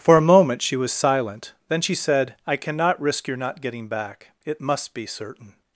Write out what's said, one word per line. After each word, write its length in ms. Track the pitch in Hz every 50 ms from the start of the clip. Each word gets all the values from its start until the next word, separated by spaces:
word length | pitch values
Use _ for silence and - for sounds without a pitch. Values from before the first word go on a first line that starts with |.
For 160 | - - 165
a 40 | 160
moment 420 | 156 165 180 196 180 131 120 110 -
she 120 | - 139
was 160 | 127 127 123
silent. 600 | - - - 139 135 135 123 104 101 113 - - _ _ _ _
Then 100 | 160 165
she 140 | 165 - 180
said: 400 | - - - 143 135 131 120 - _ _
"I 80 | - 143
cannot 440 | 139 - 165 151 156 165 175 - -
risk 280 | 143 143 139 - -
your 100 | - 131
not 240 | 123 131 127 - -
getting 260 | 131 123 117 117 113
back. 440 | 107 113 107 107 101 101 _ - _ _ _ _
It 140 | 151 151 -
must 360 | 139 135 147 143 - - _
be 100 | 123 110
certain. 480 | 101 - - 107 107 - _ 117 101 _ _ _ _ _